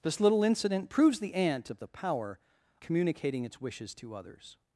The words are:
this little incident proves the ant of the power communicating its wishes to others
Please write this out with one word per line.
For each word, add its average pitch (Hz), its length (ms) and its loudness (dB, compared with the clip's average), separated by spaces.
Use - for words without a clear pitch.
this 160 160 -2
little 208 240 6
incident 208 460 2
proves 285 300 4
the - 160 -8
ant 156 340 0
of - 80 -8
the 107 100 -14
power 117 520 -6
communicating 151 640 -2
its 113 160 -14
wishes 120 340 -10
to 113 200 -14
others - 440 -16